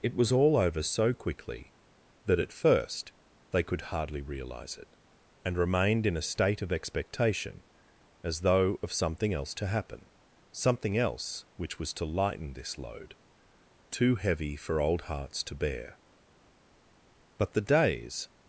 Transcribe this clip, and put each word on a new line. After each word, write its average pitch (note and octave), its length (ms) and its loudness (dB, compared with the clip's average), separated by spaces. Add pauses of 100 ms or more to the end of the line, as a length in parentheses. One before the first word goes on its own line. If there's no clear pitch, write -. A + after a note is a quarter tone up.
It - 140 -2
was A#2+ 160 4
all C#3 260 6
over E2+ 240 2
so A2+ 320 2
quickly - 600 -6 (520)
that F2+ 140 4
at - 140 -2
first - 600 2 (380)
they F2+ 100 2
could E2+ 200 -2
hardly D2+ 400 -4
realize B1+ 560 -10
it, - 180 -20 (500)
and F2+ 120 0
remained F#2 480 4
in F2+ 120 2
a D#2 100 -4
state G#2 340 2
of F2+ 100 -2
expectation F2 920 -2 (600)
as D#2+ 180 -4
though F#2 400 4
of - 100 -6
something F#2 420 0
else D2 220 -4
to G#2 100 -4
happen F#2+ 400 -4 (460)
something A2+ 460 0
else - 480 -2 (120)
which E2 200 -6
was D#2+ 160 -6
to - 100 -4
lighten D#2+ 500 -2
this - 220 -10
load, A#1 380 -12 (760)
too B2 240 4
heavy E2 400 -2
for D#2 240 -2
old D#2+ 220 2
hearts C#2 420 -8
to - 100 -8
bear. C#2 460 -4 (1400)
But G#2 140 0
the G#2+ 100 0
days G2 680 2 (180)